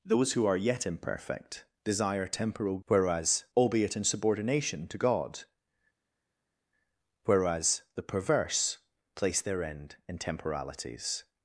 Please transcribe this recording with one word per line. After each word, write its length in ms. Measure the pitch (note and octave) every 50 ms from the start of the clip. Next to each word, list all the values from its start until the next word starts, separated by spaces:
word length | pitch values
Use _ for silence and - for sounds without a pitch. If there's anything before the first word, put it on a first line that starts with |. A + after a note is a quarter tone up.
| _
Those 300 | F#2+ A2+ A#2+ C3 B2+ -
who 120 | B2 A2
are 120 | G2+ F#2+
yet 300 | F#2 G2 A#2 B2 A#2+ -
imperfect 760 | F#2 E2+ E2 - - G1+ - - - - - - _ - - - _ _ _ _
desire 420 | G#2+ G#2 G2 G#2+ G2 G2+ G2 F#2+
temporal 540 | F#2 - - A2+ A2 G#2 - A2 G2 F#2+ F#2+ -
whereas, 580 | - A2 G2 F#2+ F2+ E2+ E2 E2 E2 - - - _ _
albeit 420 | B2 B2 A#2 A2+ A2+ G#2 G2 -
in 80 | G#2+ G2
subordination 840 | - - G#2+ G#2 A2 G#2 G#2 G#2 A#2 C#3 D3+ C#3+ - - D2+ E2+ -
to 80 | -
God: 440 | G#2 - B2 A#2 F2+ C#2 - - - - _ _ _ _ _ _ _ _ _ _ _ _ _ _ _ _ _ _ _ _ _ _ _ _ _ _ _ _ _ _ _ _ _ _ _ _
whereas 580 | - G#2 F#2+ F#2 F2 E2 E2 E2 - - - _ _ _
the 80 | -
perverse 760 | - - - G2 F#2+ - D#3 B2 D2+ E2+ - - - - - - _ _ _ _ _ _ _
place 280 | - G2+ F#2+ F2 -
their 200 | - G2+ G2 F2+
end 340 | E2+ D#2 D2+ D2 D2 D2 - _ _ -
in 100 | F2 F2
temporalities. 1080 | - G#2 E2 C#2+ - D#2+ D2+ C#2+ C2+ C#2 C2 - - - A#1 A#1 - - - - - _ _ _